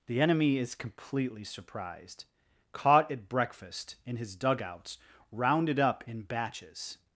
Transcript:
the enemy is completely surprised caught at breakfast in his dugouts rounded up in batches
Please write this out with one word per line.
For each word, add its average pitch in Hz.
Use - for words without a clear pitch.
the 120
enemy 156
is 123
completely 117
surprised 90
caught 147
at 120
breakfast -
in 131
his 107
dugouts 95
rounded 139
up 131
in 113
batches 104